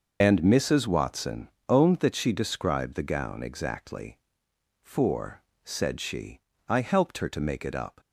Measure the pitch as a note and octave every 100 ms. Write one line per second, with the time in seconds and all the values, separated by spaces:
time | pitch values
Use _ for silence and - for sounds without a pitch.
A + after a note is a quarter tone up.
0 | _ _ G2+ G2 F2 B2+ - D3 A2+ E2+
1 | C2 - C2 A1+ - _ - B2 E3 F3+
2 | C#3 - B2+ G2 G#2+ - F2+ C#2 B1+ C2
3 | D2 D2 A#1+ G1+ B1 C2+ D2 A1+ - G1+
4 | G#1+ - _ _ _ _ _ _ _ -
5 | A#2 A#1+ G#1 - _ _ - - D2 B1+
6 | - A#1+ G1+ - _ _ - A#2+ B2 G3
7 | F3 - E2 - D2+ C2+ C2+ C2 G1+ _
8 | _